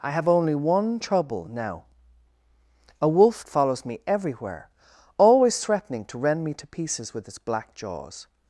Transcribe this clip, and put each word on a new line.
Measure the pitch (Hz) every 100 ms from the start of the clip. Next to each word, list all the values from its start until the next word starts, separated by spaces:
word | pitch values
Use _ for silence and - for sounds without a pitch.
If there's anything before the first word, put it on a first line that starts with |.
"I | 139
have | 156 160
only | 175 165
one | 147 151 185 220 233
trouble | - 190 147 107 82
now | 117 110 85 _ _ _ _ _ _ _ _ _ _ _ _
a | 151
wolf | 165 220 220 -
follows | 147 139 127
me | 120 117 -
everywhere, | 202 180 117 107 82 - _ _ _ _ -
always | 208 262 247 -
threatening | - 208 - 120 104
to | 120
rend | 143 156
me | 160
to | 143 -
pieces | - 160 - 113
with | 113 104
its | -
black | - 110 -
jaws. | - 104 82 69 - - _